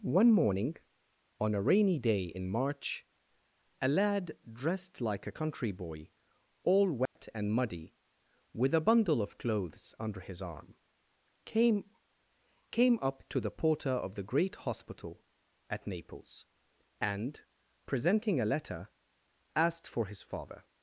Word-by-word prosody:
One 210 +5 +7
morning, 110 - +3 0.6
on 105 0 +2
a 100 - +1
rainy 190 - +5
day 110 -5 +2
in 90 +1 -6
March, 135 +7 -2 0.7
a 130 - +2
lad 195 +3 +2 0.2
dressed 175 +10 -3
like 105 -5 -2
a - - -7
country 150 -9 -2
boy, 80 -4 -9 0.5
all 195 +2 +6
wet 130 0 -3
and 105 -1 -1
muddy, 110 -10 -2 0.6
with 130 +5 +2
a 165 - +6
bundle 190 - +5
of 100 - -5
clothes 105 -9 -2
under 110 -3 -4
his 95 0 -7
arm, 85 -5 -9 0.7
came 220 -3 +3 0.8
came 240 -1 +5
up 135 0 -2
to - - 0
the - - -2
porter 145 -5 +1
of 95 +2 -6
the 100 - -4
great 140 - +1
hospital - - -7 0.4
at - - -5
Naples, - - -6 0.6
and, 105 +7 -2 0.4
presenting 180 - +2
a 110 -2 +2
letter, 95 - -3 0.7
asked 165 +1 +2
for 115 - -1
his 100 -1 -6
father. - - -9
130 Hz, 135 wpm, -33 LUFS, -, 0.8 s, One